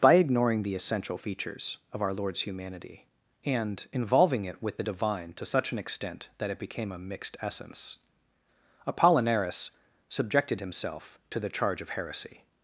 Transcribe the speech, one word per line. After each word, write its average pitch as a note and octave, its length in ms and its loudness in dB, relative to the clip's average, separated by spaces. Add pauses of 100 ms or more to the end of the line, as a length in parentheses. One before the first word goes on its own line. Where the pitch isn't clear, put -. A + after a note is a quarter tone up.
By C#3 140 10
ignoring A#2+ 480 4
the G2 100 -2
essential F#2+ 460 -2
features - 640 -6 (120)
of G#2+ 100 -6
our G2 120 0
Lord's G2 300 -4
humanity, F#2 640 -10 (380)
and A2 460 -2
involving B2+ 540 4
it F2+ 180 -8
with A2 160 -4
the - 60 -4
divine G2 540 -2
to - 100 -8
such - 260 0
an A2+ 80 -4
extent - 500 -6 (100)
that G2+ 120 -2
it G2 80 -6
became G#2 320 -6
a F2+ 80 -8
mixed F#2+ 420 -8
essence, - 580 -4 (880)
Apollinaris A#2 840 4 (380)
subjected G#2+ 500 0
himself F2 600 -8 (100)
to - 80 -4
the G2+ 100 -4
charge F#2+ 320 -2
of E2 100 -12
heresy. - 540 -8 (180)